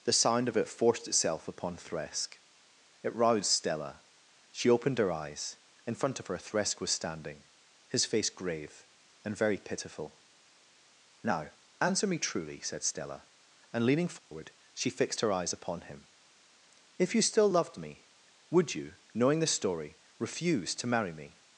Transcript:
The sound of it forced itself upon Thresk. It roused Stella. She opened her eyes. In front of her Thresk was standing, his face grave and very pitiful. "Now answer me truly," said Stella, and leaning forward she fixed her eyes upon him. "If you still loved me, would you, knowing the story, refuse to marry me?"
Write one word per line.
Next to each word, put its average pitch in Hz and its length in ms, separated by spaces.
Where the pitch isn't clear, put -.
The 117 100
sound 120 360
of 110 80
it 101 100
forced - 400
itself - 400
upon 87 300
Thresk. - 640
It 113 120
roused 113 300
Stella. 76 580
She - 200
opened 120 280
her 101 140
eyes. 76 460
In 117 100
front 135 240
of - 80
her 90 100
Thresk - 420
was 92 120
standing, 78 540
his - 180
face 107 240
grave 80 580
and 107 100
very 107 220
pitiful. - 640
"Now 85 280
answer 185 280
me 180 100
truly," 76 440
said - 220
Stella, 71 440
and 117 120
leaning 151 220
forward - 440
she - 160
fixed - 320
her 110 100
eyes 90 220
upon 87 280
him. 71 260
"If 185 180
you 226 60
still 214 280
loved 175 300
me, 76 320
would 165 240
you, 76 220
knowing 131 240
the 160 80
story, 82 520
refuse 117 560
to - 120
marry 113 260
me?" 73 280